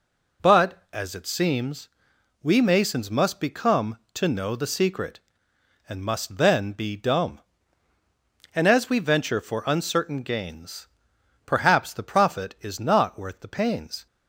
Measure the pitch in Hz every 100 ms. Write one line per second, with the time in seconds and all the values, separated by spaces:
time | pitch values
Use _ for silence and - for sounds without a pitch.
0 | _ _ _ _ 180 196 185 - _ 107
1 | 95 92 - - 175 127 127 147 - _
2 | _ _ _ _ 143 226 226 185 208 135
3 | 101 110 190 - 147 - - 170 107 110
4 | _ - 185 101 98 117 143 - 185 185
5 | 95 - _ _ _ _ _ _ - 98
6 | 98 110 - 95 175 147 101 101 107 104
7 | 123 147 151 - _ _ _ _ _ _
8 | _ _ _ _ - - 170 247 240 247
9 | 151 151 - 110 - 113 135 156 - 170
10 | 160 143 120 117 90 80 85 - - _
11 | _ _ _ _ - 127 139 160 - -
12 | 104 196 196 - 95 - 107 95 123 208
13 | 113 - 95 - - - 233 196 78 -
14 | - _